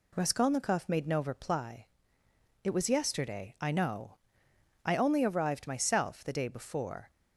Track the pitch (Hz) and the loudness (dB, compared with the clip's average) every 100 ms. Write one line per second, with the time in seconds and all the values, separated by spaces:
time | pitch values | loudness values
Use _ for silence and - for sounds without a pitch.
0 | _ - 180 - 262 285 - 180 - 165 | _ -2 0 4 4 4 2 0 2 0
1 | 147 160 143 127 - 165 117 117 - _ | 2 0 0 -6 -2 -2 -2 -12 -20 _
2 | _ _ _ _ _ _ 190 185 175 269 | _ _ _ _ _ _ -2 0 2 2
3 | 294 - 127 101 95 - 151 156 165 104 | 2 -2 -4 -6 -10 -6 -2 0 0 -2
4 | 110 - _ _ _ _ _ _ - 180 | -10 -18 _ _ _ _ _ _ 0 2
5 | 277 302 240 175 151 147 - 127 - 214 | 4 4 2 2 0 0 -4 -2 2 2
6 | 110 - - 139 123 117 - 151 104 95 | 0 -4 -6 -2 -4 -6 -8 -6 -6 -8
7 | - _ _ | -14 _ _